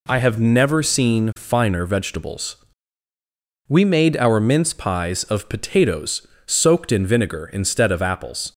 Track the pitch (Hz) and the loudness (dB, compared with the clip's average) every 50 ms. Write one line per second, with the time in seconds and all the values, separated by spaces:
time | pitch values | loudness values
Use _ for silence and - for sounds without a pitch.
0 | _ - 127 127 123 127 110 113 113 117 117 123 135 143 151 160 147 - - - | _ -2 -2 2 2 0 2 2 2 4 4 4 4 2 2 0 0 0 0 0
1 | 127 117 113 113 110 110 104 - - - - 120 120 104 92 87 87 87 101 98 | 2 2 2 2 0 -2 -4 -6 -4 -2 0 2 2 2 0 -2 -2 -2 -2 -2
2 | 98 - - 82 76 78 - - - - - _ _ _ _ _ _ _ _ _ | -2 -4 -10 -10 -10 -10 -10 -10 -10 -12 -12 _ _ _ _ _ _ _ _ _
3 | _ _ _ _ _ _ _ _ _ _ _ _ _ _ 135 175 202 202 180 156 | _ _ _ _ _ _ _ _ _ _ _ _ _ _ 2 4 4 4 4 4
4 | 160 160 151 - 123 117 113 107 107 117 139 156 165 - - - - 101 92 90 | 2 2 2 2 2 2 2 4 4 4 2 2 0 -2 -6 -6 -4 -4 -4 -2
5 | 85 87 90 - - - 107 - - - - 104 - - - 196 175 110 82 76 | -4 -4 -4 -6 -4 -4 -4 -4 -4 -8 -10 -10 -10 0 2 2 2 2 0 -4
6 | - - - - _ _ _ _ _ - - - - 160 165 - - - 120 98 | -6 -8 -8 -10 _ _ _ _ _ -4 -2 2 4 4 4 4 2 -2 0 0
7 | 95 92 117 120 107 85 - 78 78 - - 98 95 - - - 117 101 92 82 | 2 2 2 2 2 -2 -4 -12 -12 -8 -6 -6 -4 -4 0 0 2 2 2 -2
8 | 92 92 92 - - 60 60 - - - _ | -2 -4 -4 -6 -8 -12 -10 -10 -12 -10 _